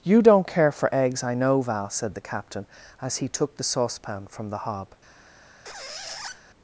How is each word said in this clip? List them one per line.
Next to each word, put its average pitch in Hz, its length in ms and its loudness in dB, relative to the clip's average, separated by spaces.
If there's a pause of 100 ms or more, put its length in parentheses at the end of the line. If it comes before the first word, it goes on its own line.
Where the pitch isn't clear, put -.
"You 214 200 6
don't 202 240 8
care 156 240 4
for - 220 0
eggs, 131 300 0
I 123 120 -4
know, 131 260 2
Val," 104 300 -4
said 107 240 -4
the 101 100 -14
Captain, 101 400 -8 (360)
as 131 160 -6
he 131 120 -4
took - 280 -2
the 135 60 -6
saucepan 113 640 -4
from 107 240 -10
the 101 160 -8
hob. 98 300 -8 (1700)